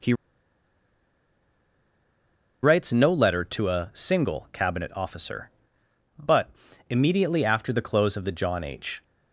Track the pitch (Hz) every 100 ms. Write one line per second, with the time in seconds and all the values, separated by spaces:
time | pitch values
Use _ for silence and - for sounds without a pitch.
0 | - 120 _ _ _ _ _ _ _ _
1 | _ _ _ _ _ _ _ _ _ _
2 | _ _ _ _ _ _ 139 170 - 120
3 | 147 180 104 87 90 - 101 90 87 -
4 | - 185 117 76 - - 92 87 87 98
5 | 92 87 - 53 - _ _ _ _ _
6 | _ - 147 143 - _ _ - _ 120
7 | 147 190 180 170 107 110 - 117 - 107
8 | 104 101 92 85 90 87 73 67 - -
9 | _ _ _